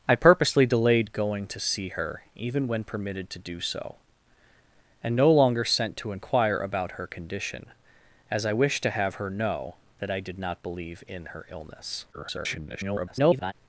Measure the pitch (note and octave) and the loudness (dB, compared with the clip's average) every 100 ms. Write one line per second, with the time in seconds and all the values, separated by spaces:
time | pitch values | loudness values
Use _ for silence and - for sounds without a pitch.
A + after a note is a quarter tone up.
0 | - B2 E3+ F3+ D3+ C#3+ B2+ A#2+ A#2 A#2 | 4 8 8 8 4 4 6 6 6 4
1 | G#2+ - G#2 G#2 G2 F#2+ - - F#2+ E2+ | 2 -2 -2 -2 -6 -6 -4 -4 -6 -6
2 | D#2+ D#2 - - A#2+ C#3 C3 A2+ G#2+ G#2+ | -6 -8 -16 -10 -4 -2 -2 -2 -4 -6
3 | G2+ F#2+ F#2 F2+ E2+ F2 - - - - | -4 -6 -8 -12 -10 -6 -6 -6 -10 -14
4 | _ _ _ _ _ _ _ _ _ _ | _ _ _ _ _ _ _ _ _ _
5 | A#2 A#2 D3 D#3 C3 A#2 A#2+ - A2 - | -2 4 6 8 6 2 0 0 -2 -4
6 | A2 G2 - B2+ A2 G2+ G2 F#2+ F2 - | -8 -8 0 2 2 0 -2 -4 -4 -8
7 | F2+ - E2 F#2+ - - - - _ _ | -10 -10 -8 -6 -6 -10 -16 -20 _ _
8 | _ _ _ G#2+ G#2+ G#2+ C#3+ - B2 G2+ | _ _ _ -2 0 2 2 2 -2 0
9 | G2 - G2+ G2 A2 D#2 C2 - _ _ | -2 -2 -6 -2 -2 -2 -6 -12 _ _
10 | G2+ F#2+ F#2+ F#2 F#2 E2+ F2+ F2 E2+ E2+ | -6 -4 -6 -6 -6 -6 -8 -8 -8 -12
11 | - F#2 D#2+ D#2+ - E2 D#2 - - - | -12 -12 -10 -14 -12 -12 -12 -14 -12 -12
12 | - - - - - D#2+ D2+ - G2 G2+ | -12 -14 -10 -8 -6 -8 -10 -8 -4 -4
13 | F2+ - D3 D3 F#2 - | -4 2 2 2 -2 -8